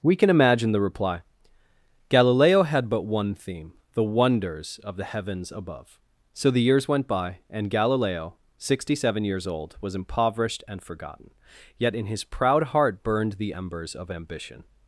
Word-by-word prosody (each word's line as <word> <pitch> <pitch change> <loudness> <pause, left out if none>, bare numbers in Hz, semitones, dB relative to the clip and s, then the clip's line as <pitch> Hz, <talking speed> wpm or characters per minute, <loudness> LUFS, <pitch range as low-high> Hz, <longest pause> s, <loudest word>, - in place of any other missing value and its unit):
We 170 +5 +5
can 195 +1 +5
imagine 120 -8 +5
the 105 -2 +1
reply 95 -2 -3 0.9
Galileo 135 +9 +7
had 140 -8 -1
but 110 - -1
one 105 -1 -3
theme, 85 -3 -13 0.2
the 115 - +1
wonders 110 -9 0
of 100 -2 -11
the 100 - -6
heavens 100 -3 -8
above. - - -14 0.3
So 140 - +2
the 125 -2 +2
years 135 +3 +4
went 140 -3 0
by, 90 -2 -4
and 105 -1 -5
Galileo, 105 -7 0 0.2
sixty 140 +2 -1
seven 115 -7 -1
years 95 -3 -4
old, 80 -3 -8
was 100 -2 -8
impoverished 115 +4 -2
and 100 -3 -12
forgotten, - - -15 0.5
yet 120 -1 0
in 110 -2 -6
his 110 -1 -5
proud 135 +5 +2
heart 130 -10 +2
burned 110 -1 -1
the 100 -1 -6
embers 85 -3 -10
of 90 0 -12
ambition. 85 -4 -12
110 Hz, 165 wpm, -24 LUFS, 95-125 Hz, 0.9 s, Galileo